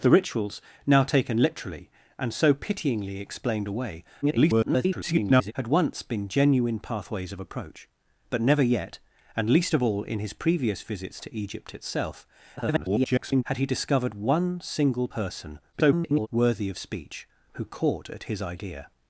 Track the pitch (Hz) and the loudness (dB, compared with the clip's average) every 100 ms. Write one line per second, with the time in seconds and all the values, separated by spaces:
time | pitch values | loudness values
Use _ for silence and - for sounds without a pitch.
0 | 127 170 - 117 104 - - - - 139 | 8 6 4 -4 -4 -8 -20 -8 4 4
1 | 135 143 123 113 127 - - 82 85 _ | 4 0 2 2 2 0 -10 -10 -14 _
2 | _ - 123 - 156 143 - 196 143 113 | _ -6 -6 2 2 2 -2 -4 -2 -2
3 | 98 98 101 - 123 110 101 104 120 82 | -4 -8 -10 -6 -2 -2 -2 -4 -6 -10
4 | - - 143 - 160 202 - 127 185 123 | -16 -4 0 4 4 4 4 2 0 -4
5 | - 165 101 131 104 - 113 156 156 - | -2 0 4 4 2 -6 0 2 0 -4
6 | - 110 101 143 143 131 120 110 - 110 | -6 -6 -2 2 4 4 2 -2 -4 -6
7 | - 101 90 92 95 127 82 - - _ | -4 -6 -6 -8 -10 -10 -12 -16 -20 _
8 | _ _ _ 117 117 143 123 117 87 - | _ _ _ 0 4 4 4 2 -2 -12
9 | _ _ _ - 110 151 175 143 120 101 | _ _ _ -4 2 2 4 2 2 0
10 | 101 110 104 - 160 175 120 95 - 101 | -2 -6 -6 -2 0 0 0 -2 -6 -8
11 | 92 - - 113 101 - - - - 156 | -8 -10 -10 -6 -6 -8 -12 -12 -6 -4
12 | 87 - _ _ - - 117 147 90 123 | -4 -8 _ _ -20 -6 -2 -2 0 0
13 | 131 - - 135 - 123 135 117 - 139 | 2 0 2 0 0 -2 0 -2 0 0
14 | 123 104 107 160 180 180 - - 143 120 | 0 -2 0 2 2 -4 -6 0 2 2
15 | 123 - 95 - 78 76 _ - 151 170 | -2 -2 -4 -6 -12 -14 _ 2 4 4
16 | 170 147 110 113 120 110 98 92 - 95 | 2 0 0 2 2 2 -4 -6 -8 -8
17 | 71 - - _ _ - 110 - 160 85 | -8 -16 -16 _ _ -10 -10 -2 -2 -2
18 | - - - 101 92 87 98 73 71 _ | -8 -12 -6 -4 -4 -6 -8 -10 -14 _